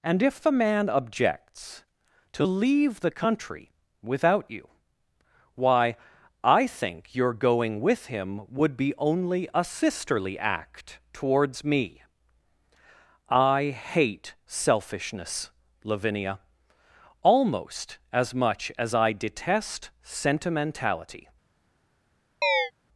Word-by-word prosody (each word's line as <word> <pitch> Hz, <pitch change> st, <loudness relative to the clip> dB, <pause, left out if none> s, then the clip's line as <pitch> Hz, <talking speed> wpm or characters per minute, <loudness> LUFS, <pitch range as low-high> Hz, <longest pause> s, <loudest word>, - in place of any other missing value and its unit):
And 170 Hz, +7 st, +2 dB
if 275 Hz, 0 st, +2 dB
the 315 Hz, -, +4 dB
man 215 Hz, -5 st, +3 dB
objects 120 Hz, -6 st, -2 dB, 0.5 s
to -, -, +1 dB
leave 250 Hz, +5 st, +2 dB
the 170 Hz, -, +1 dB
country 225 Hz, +4 st, -3 dB, 0.3 s
without 165 Hz, -, +2 dB
you, -, -, -12 dB, 0.9 s
why, 125 Hz, -2 st, +4 dB, 0.5 s
I -, -, +7 dB
think 85 Hz, -2 st, -7 dB
your 125 Hz, -1 st, +1 dB
going 115 Hz, -2 st, +1 dB
with 235 Hz, -, +1 dB
him 100 Hz, -4 st, -7 dB
would 145 Hz, +3 st, +1 dB
be 135 Hz, +3 st, -1 dB
only 175 Hz, +3 st, 0 dB
a 175 Hz, -, +3 dB
sisterly 105 Hz, -, -2 dB
act -, -, -5 dB
towards 135 Hz, 0 st, +1 dB
me. 140 Hz, -, -1 dB, 1.3 s
I 135 Hz, +2 st, +4 dB
hate 135 Hz, -, -1 dB
selfishness, -, -, -2 dB, 0.3 s
Lavinia, 105 Hz, -2 st, -3 dB, 0.8 s
almost -, -, +2 dB
as 125 Hz, +1 st, 0 dB
much 125 Hz, -2 st, -1 dB
as 120 Hz, 0 st, -2 dB
I 110 Hz, -1 st, +4 dB
detest 180 Hz, -, -3 dB
sentimentality." 150 Hz, 0 st, -3 dB
135 Hz, 95 wpm, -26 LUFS, 115-180 Hz, 1.3 s, I